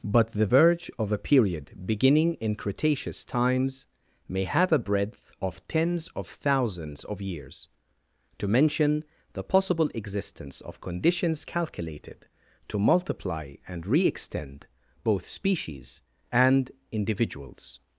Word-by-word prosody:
But 115 +2 +3
the 110 0 +1
verge 170 - +5
of 110 -3 -2
a 105 - +1
period 90 - +1
beginning 140 - +4
in 110 -5 -2
cretaceous 135 +9 -1
times 130 +2 0 0.4
may 95 +1 -1
have 180 - +2
a 155 - +5
breadth 100 -1 -3
of 95 -2 -5
tens 165 +1 0
of - - -5
thousands 100 - -1
of 105 -1 -7
years, 85 -9 -6 0.7
to 100 - -2
mention 150 +6 +3 0.3
the - - -5
possible 180 -5 +3
existence 100 -9 -4
of - - -12
conditions 160 - +1
calculated 85 - -6 0.4
to 105 - -2
multiply 95 - 0
and 85 -1 -8
re 155 - +4
extend 70 -2 -3 0.4
both 100 -5 +1
species 80 - -2 0.3
and 130 +1 +5 0.2
individuals. 105 - -3
110 Hz, 125 wpm, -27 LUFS, 95-150 Hz, 0.7 s, verge